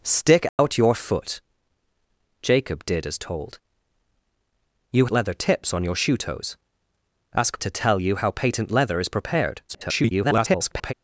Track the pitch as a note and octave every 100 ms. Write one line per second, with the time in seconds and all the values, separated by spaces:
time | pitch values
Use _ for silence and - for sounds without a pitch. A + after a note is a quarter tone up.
0 | - - - E3+ - - C#3+ - A2+ A#2
1 | - F#2+ - - _ _ _ _ _ _
2 | _ _ _ _ - B2+ - D#2 - E2+
3 | D2 - - E2 - - _ _ _ _
4 | _ _ _ _ _ _ _ _ _ A#2+
5 | B2+ A#2 A2 F2 - F#3 - F2 F2 F2
6 | - B2+ - - - - _ _ _ _
7 | _ _ _ - A#2+ - G2 - A#2 G2
8 | F#2 G2 G#2+ - B2+ A#2 A2 A#2 B2+ E2+
9 | F#2 G#2+ - E3+ F2+ - _ - - -
10 | B2 F#2+ C3 A2+ A2+ - - - - -